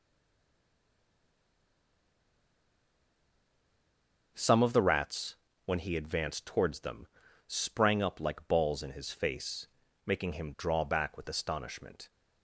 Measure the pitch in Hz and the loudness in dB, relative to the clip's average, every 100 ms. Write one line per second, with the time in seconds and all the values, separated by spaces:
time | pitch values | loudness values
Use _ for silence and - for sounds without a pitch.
0 | _ _ _ _ _ _ _ _ _ _ | _ _ _ _ _ _ _ _ _ _
1 | _ _ _ _ _ _ _ _ _ _ | _ _ _ _ _ _ _ _ _ _
2 | _ _ _ _ _ _ _ _ _ _ | _ _ _ _ _ _ _ _ _ _
3 | _ _ _ _ _ _ _ _ _ _ | _ _ _ _ _ _ _ _ _ _
4 | _ _ _ - - 117 120 123 92 73 | _ _ _ -4 4 6 6 6 6 4
5 | 71 - - - _ _ - 90 90 80 | 2 -8 -10 -14 _ _ -2 -2 0 -4
6 | 78 85 76 - - - 90 - 67 57 | -2 -2 -2 -6 -4 0 0 -2 -10 -10
7 | 58 _ - _ _ - - - 107 104 | -18 _ -20 _ _ -6 -6 4 4 4
8 | 95 - 78 78 - 85 76 73 69 69 | 0 0 -4 -4 2 4 4 -2 -6 -10
9 | 67 - 80 64 - - - _ _ _ | -12 -4 -4 -4 -10 -12 -14 _ _ _
10 | - 98 90 82 78 71 87 80 71 80 | -4 -2 -2 -4 -8 -4 0 0 2 0
11 | 76 - 76 76 - 78 64 - - - | -2 -6 -8 -6 -4 -6 -8 -14 -16 -18
12 | - _ _ _ | -20 _ _ _